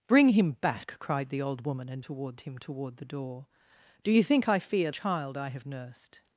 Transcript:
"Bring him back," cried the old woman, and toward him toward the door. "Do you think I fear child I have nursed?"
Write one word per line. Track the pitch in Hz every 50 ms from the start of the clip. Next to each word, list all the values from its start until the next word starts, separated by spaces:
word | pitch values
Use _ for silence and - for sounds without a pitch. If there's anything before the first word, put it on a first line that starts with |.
| _
"Bring | - 226 277 285 262
him | 202 214 196 160 127
back," | _ - 165 117 101 - - -
cried | _ - - 151 139 139 131
the | 139 135 139
old | 139 135 123 117
woman, | 147 135 127 127
and | 127 131 131
toward | 123 - 143 131 139 131 123 127
him | - 143 131 123
toward | - - 139 131 139 131 123
the | 127 139
door. | 127 143 143 135 131 123 127 135 _ _ _ _ _ _ _ _ _ _ _
"Do | _ 202
you | 220 226 190
think | - 285 277 226 226
I | 208 185
fear | - - - 196 170 151
child | 139 - - 202 180 160 143 135 131 139
I | 139 139
have | 127 135 113
nursed?" | 139 139 131 127 123 120 - - - - - _ _ _